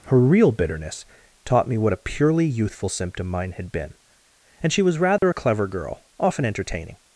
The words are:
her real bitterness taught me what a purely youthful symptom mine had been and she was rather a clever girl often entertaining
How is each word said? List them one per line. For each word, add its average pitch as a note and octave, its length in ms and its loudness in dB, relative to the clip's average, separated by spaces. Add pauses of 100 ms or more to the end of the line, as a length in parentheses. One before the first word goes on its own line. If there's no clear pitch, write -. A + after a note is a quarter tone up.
her C3 140 4
real D#3 320 6
bitterness D#2+ 540 -6 (400)
taught - 220 2
me A#2+ 100 -2
what G#2+ 160 2
a A2 40 -2
purely D#3+ 480 0
youthful A2 440 -4
symptom F#2 380 -6
mine F2+ 260 -6
had F2+ 180 -12
been D2+ 220 -8 (680)
and E3 100 0
she - 80 0
was F3 180 2
rather F#3 300 2
a F3+ 60 2
clever G#2+ 340 0
girl F#2 380 -8 (140)
often D3+ 280 0
entertaining F#2 520 -6 (200)